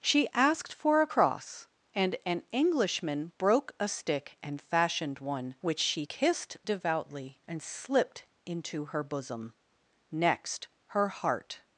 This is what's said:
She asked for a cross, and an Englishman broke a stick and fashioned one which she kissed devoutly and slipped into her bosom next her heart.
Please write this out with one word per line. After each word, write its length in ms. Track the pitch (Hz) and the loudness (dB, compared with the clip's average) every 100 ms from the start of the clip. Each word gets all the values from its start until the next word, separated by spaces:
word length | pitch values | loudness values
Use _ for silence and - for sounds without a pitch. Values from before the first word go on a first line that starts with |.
She 240 | - 294 269 | 2 2 2
asked 400 | - 262 220 - | 4 4 2 -6
for 300 | - 302 311 | -2 2 4
a 40 | |
cross, 600 | 311 - 156 - - - - _ _ | 4 4 4 2 -10 -16 -18 _ _
and 240 | 202 190 - | 0 0 0
an 180 | 180 170 - | -2 -4 -2
Englishman 800 | 240 330 311 190 - 160 147 165 _ | 2 2 4 0 0 -2 -2 -4 _
broke 380 | 190 240 - - | 4 4 2 -6
a 80 | 202 | -4
stick 480 | - - 143 - - | -4 -2 -2 -4 -12
and 200 | 147 143 | -8 -8
fashioned 580 | _ 170 170 - 151 135 | _ 2 2 0 -4 -6
one 360 | 139 139 127 - | -4 -4 -6 -4
which 220 | 175 156 | -4 0
she 240 | - - | -2 -2
kissed 580 | 147 - 311 339 - - | -6 0 0 0 -6 -10
devoutly 760 | - 196 170 160 139 143 131 - - | -4 -2 0 -2 -2 -10 -12 -16 -10
and 160 | 165 | -10
slipped 600 | - - - 262 - - - _ | -8 -12 2 2 2 -4 -20 _
into 420 | - 170 - 160 147 | -8 -8 -6 -6 -4
her 180 | 156 | -6
bosom 500 | 143 143 131 117 113 _ _ _ _ _ _ | -4 -6 -6 -8 -8 _ _ _ _ _ _
next 560 | 156 170 135 - - - _ _ | 0 2 2 -4 -10 -12 _ _
her 220 | 208 202 | 0 0
heart. 500 | - 165 117 - - _ | 0 0 0 -4 -18 _